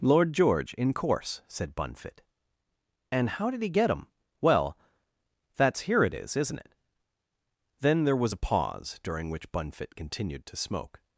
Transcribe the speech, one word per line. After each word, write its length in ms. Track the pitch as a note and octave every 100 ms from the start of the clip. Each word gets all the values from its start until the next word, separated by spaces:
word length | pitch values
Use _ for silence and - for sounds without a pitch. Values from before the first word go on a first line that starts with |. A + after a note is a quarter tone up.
"Lord 300 | B2+ D#3 E3+
George, 400 | D3+ E3+ D#2+ C2
in 200 | - B2+
course," 480 | C3 D3+ G#2 - - _
said 280 | - D#2+
Bunfit. 460 | - C2+ - - - _ _ _ _ _ _ _ _ _
"And 180 | C3 A#2+
how 220 | - A3
did 100 | B3+
he 80 | G#3+
get 220 | F3 A3+
'em?" 160 | D2 - _ _ _
"Well; 340 | D#3 A2+ C#2+ - _ _ _ _ _ _ _
that's 260 | - C3+ -
here 220 | - A#3
it 100 | G#2
is; 220 | C2 G1+
isn't 220 | C3+ D3 D2
it?" 160 | - _ _ _ _ _ _ _ _ _ _ _
Then 220 | C#3 E3
there 120 | D3
was 180 | C3+ A#2+
a 60 | G#2
pause, 600 | - G2+ A1+ G1+ - -
during 260 | - D#2+ D#2+
which 220 | D#2+ -
Bunfit 440 | F2 D#2 - -
continued 500 | - D#2 - G2+ C#2
to 120 | - -
smoke. 440 | - E2+ - - _